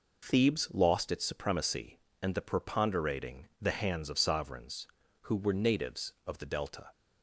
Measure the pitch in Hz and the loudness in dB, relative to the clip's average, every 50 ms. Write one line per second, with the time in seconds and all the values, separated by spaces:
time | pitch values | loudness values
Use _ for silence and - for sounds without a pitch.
0 | _ _ _ _ - - - 127 127 139 151 156 - - - 95 90 85 87 90 | _ _ _ _ -2 2 4 6 6 6 4 2 -6 -4 4 6 6 6 6 4
1 | - - 87 - - - - - - 101 92 80 73 - - 64 57 60 - _ | 2 -4 -4 -4 -4 -6 -6 -4 -2 0 0 2 0 0 -2 -4 -6 -8 -16 _
2 | _ _ _ _ - 95 87 101 - - - 90 - - - 110 107 107 92 87 | _ _ _ _ -2 -2 -2 -2 -2 0 -2 -2 -2 0 0 0 2 2 2 0
3 | 76 73 69 67 65 62 65 65 80 _ _ _ 101 95 - - 101 98 87 80 | 0 0 -2 -2 -6 -8 -10 -12 -16 _ _ _ -2 -2 0 0 0 0 0 -2
4 | 76 71 73 - - - 80 78 73 67 64 62 58 64 - - - - _ _ | -4 -4 -2 0 2 2 2 0 -2 -6 -10 -14 -12 -12 -12 -12 -12 -16 _ _
5 | _ _ _ _ _ - 117 101 98 104 95 95 107 117 110 87 67 62 60 - | _ _ _ _ _ -2 -2 2 2 0 2 4 4 2 2 2 -2 -4 -6 -8
6 | - - _ _ _ 92 82 - 73 71 78 76 73 71 - - - - _ _ | -12 -12 _ _ _ -8 -8 -8 -6 -4 -4 -4 -4 -4 -8 -14 -16 -18 _ _
7 | _ _ _ _ | _ _ _ _